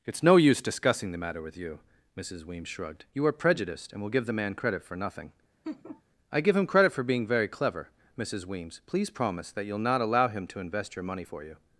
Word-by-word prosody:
"It's - - -8
no 175 +3 +10
use 145 - +7
discussing 95 - 0
the 85 - -8
matter 85 -1 -7
with 80 0 -12
you," 85 -4 -10 0.4
Missus 85 -3 -10
Weems 85 0 -12
shrugged. - - -10
"You 140 +1 -3
are 150 0 -1
prejudiced 170 +1 +1
and 100 - -10
will 105 - -6
give 130 +2 +1
the 120 - -3
man 105 -2 -3
credit - - -2
for - - -12
nothing." - - -8 1.0
"I 150 - +1
give 205 +6 +4
him 195 -2 +3
credit 190 +1 +6
for 130 - -3
being 125 -3 0
very 115 -4 +2
clever. - - -3 0.3
Missus 100 -4 -7
Weems, 85 -4 -10
please 200 +3 -1
promise 90 - -4
that 100 - -6
you'll 105 0 -6
not 125 +3 +2
allow 120 +3 +4
him 100 -5 -8
to 100 - -11
invest 100 +3 -6
your 95 - -8
money 95 -1 -7
for 85 - -13
you." 80 0 -15
105 Hz, 230 wpm, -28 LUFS, 90-130 Hz, 1.0 s, no